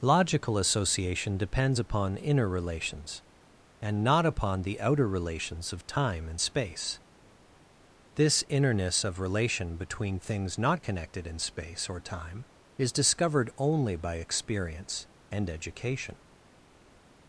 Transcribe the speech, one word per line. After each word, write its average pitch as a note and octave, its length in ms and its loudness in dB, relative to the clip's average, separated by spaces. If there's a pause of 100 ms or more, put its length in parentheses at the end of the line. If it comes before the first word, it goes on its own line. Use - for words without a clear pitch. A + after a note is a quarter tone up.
Logical C#3+ 540 4
association F#2+ 800 2
depends C3 420 2
upon G2+ 400 0
inner C#3 300 2
relations, E2+ 760 -4 (600)
and G#2 180 0
not D3 240 6
upon F#2+ 380 0
the G2 160 -2
outer B2+ 300 2
relations E2+ 640 -4
of F2+ 140 -10
time F2+ 420 -2
and E2 120 -6
space. - 640 -4 (1120)
This D3+ 280 4
innerness A#2 600 2
of F2+ 140 -2
relation F#2 580 0
between F#2+ 420 -4
things G2 400 -2
not C#3+ 240 2
connected F2 480 -6
in E2 100 -8
space - 500 -8
or F2+ 120 -8
time E2+ 440 -10 (320)
is B2+ 160 0
discovered D3 640 2
only C#3 380 2
by E2+ 220 -4
experience F2+ 880 -4 (240)
and G2 180 0
education. E2+ 680 -6 (1120)